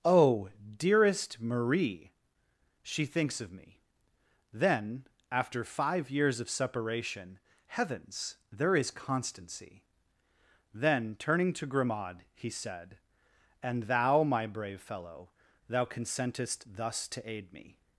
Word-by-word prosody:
"Oh, 140 - +7 0.3
dearest 200 - +5
Marie! 120 - 0 0.7
she 155 - -1
thinks 145 -1 0
of 115 -7 -9
me, 95 0 -20 0.7
then, 115 +5 +1 0.3
after 125 -1 0
five 145 - -1
years 140 -3 +2
of 120 - -6
separation! 115 -7 -3 0.3
Heavens! - - -4 0.2
there - - +3
is - - +2
constancy!" 120 -10 -6 0.9
Then 115 -3 +2
turning 175 - +3
to 155 - -5
Grimaud, 110 -9 -1
he 120 - -8
said: 90 -2 -9 0.6
"And 120 -2 -2
thou, 130 +6 +5
my 120 -7 +2
brave 100 -3 -8
fellow, 90 0 -12 0.4
thou 125 +1 +1
consentest 120 +1 -3
thus 115 +1 -4
to 110 - -9
aid 105 -5 -9
me?" - - -20
120 Hz, 115 wpm, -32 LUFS, 105-140 Hz, 0.9 s, Oh